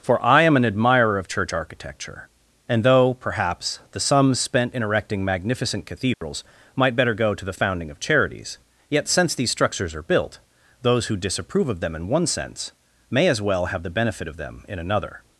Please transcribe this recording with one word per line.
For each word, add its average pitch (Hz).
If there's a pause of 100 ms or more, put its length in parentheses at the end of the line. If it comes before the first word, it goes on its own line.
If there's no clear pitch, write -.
For 120
I 135
am 160
an 123
admirer 110
of 92
church 92
architecture; - (400)
and 117
though, 127
perhaps, 98 (100)
the -
sums 139
spent 123
in 123
erecting 104
magnificent 98
cathedrals 85 (320)
might 131
better 120
go 104
to 98
the 92
founding 90
of 73
charities, - (300)
yet 147
since 175
these -
structures 92
are 76
built, - (420)
those 123
who 113
disapprove 101
of 95
them 82
in 85
one 156
sense, - (360)
may 160
as 113
well 95
have 87
the 92
benefit 101
of 76
them 64
in 95
another. 87 (180)